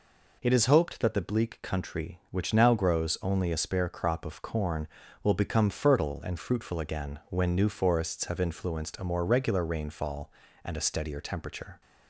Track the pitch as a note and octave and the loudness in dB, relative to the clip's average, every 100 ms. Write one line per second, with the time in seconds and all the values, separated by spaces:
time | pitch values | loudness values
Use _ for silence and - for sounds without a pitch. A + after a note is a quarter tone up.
0 | _ _ _ _ B2 B2 B2 D3+ E3+ - | _ _ _ _ 2 4 6 6 4 0
1 | A2+ G2+ F2+ G#2+ A2+ - - F#2 - E2+ | 2 2 0 0 0 -4 -4 -4 -2 -6
2 | D#2+ F2 _ F#2 - G#2+ A#2+ A2+ F#2 E2 | -6 -10 _ -4 2 6 6 6 4 2
3 | D#2+ - F#2+ G2 F2 D#2+ - F#2 F2+ - | 0 -2 0 0 2 0 -2 -2 -2 -2
4 | E2+ E2 D#2+ - - A2+ F#2 D#2+ D#2 - | -2 -2 -6 -10 -6 -2 0 -2 -4 -12
5 | - - G#2 F#2 G2+ A2+ G#2 - D3 C3 | -20 -2 0 2 2 2 2 2 2 4
6 | D2+ D2 F2+ F2 - B2 - E2+ D#2 D#2 | 2 -4 -6 -6 -2 -4 -2 -6 -4 -4
7 | C#2+ D2 _ F#2 F2+ F2 G#2 - F#2 E2+ | -6 -10 _ -2 0 2 0 2 2 2
8 | E2 - - F2 F2 - F2+ D#2+ D#2 - | -2 -8 -6 -2 -2 -2 -4 -4 -6 -6
9 | F2+ F2 F2 B2 C3 F#2+ E2 D#2+ D2+ - | -4 -2 2 2 2 -2 0 -4 -4 -6
10 | D2+ C#2+ C#2+ _ - _ - D2 - E2+ | -6 -6 -12 _ -20 _ -8 -4 -4 -4
11 | D#2 C#2+ - E2+ C#2+ - - - _ _ | -6 -8 -6 -8 -8 -12 -14 -16 _ _